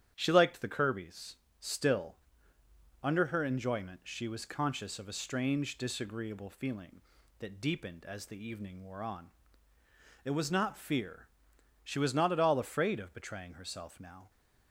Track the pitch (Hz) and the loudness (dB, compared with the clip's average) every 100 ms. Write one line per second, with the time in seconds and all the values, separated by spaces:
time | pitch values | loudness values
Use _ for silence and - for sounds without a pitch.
0 | _ - - 175 170 - 104 - 143 98 | _ -2 8 10 10 4 -6 2 2 2
1 | 85 - - - _ _ - - 147 110 | -6 -14 -16 -16 _ _ -8 2 4 4
2 | 82 - _ _ _ _ _ - - - | 0 -12 _ _ _ _ _ -20 -20 -4
3 | 135 165 165 165 143 127 123 113 92 92 | 0 2 2 0 0 0 0 0 -2 -12
4 | - - 117 110 - - 147 - 101 - | -12 -6 -4 -6 -8 0 0 0 -8 -8
5 | 101 - - 127 127 143 139 - 127 - | -8 -8 -4 0 2 0 -2 -4 -4 -4
6 | 107 110 110 101 101 - 131 110 87 - | -6 -4 -6 -8 -10 -6 -6 -6 -10 -20
7 | _ - - _ 107 98 131 165 98 85 | _ -20 -20 _ -12 -4 -2 -2 -6 -10
8 | 90 101 - 101 113 110 98 92 95 95 | -10 -10 -10 -10 -8 -8 -8 -10 -12 -6
9 | 110 90 85 _ _ _ _ _ _ - | -6 -6 -12 _ _ _ _ _ _ -20
10 | - - 131 143 147 185 208 - - 143 | -20 -10 -2 -2 2 2 2 -2 0 0
11 | 92 - - _ _ _ _ _ - 139 | 0 -10 -20 _ _ _ _ _ -6 0
12 | 143 135 175 165 165 135 110 - 185 156 | 2 4 4 6 6 4 2 0 0 0
13 | 92 - - 101 87 80 90 98 85 - | -6 -12 -10 -10 -10 -12 -10 -10 -10 -12
14 | 87 92 95 _ _ _ _ | -16 -16 -20 _ _ _ _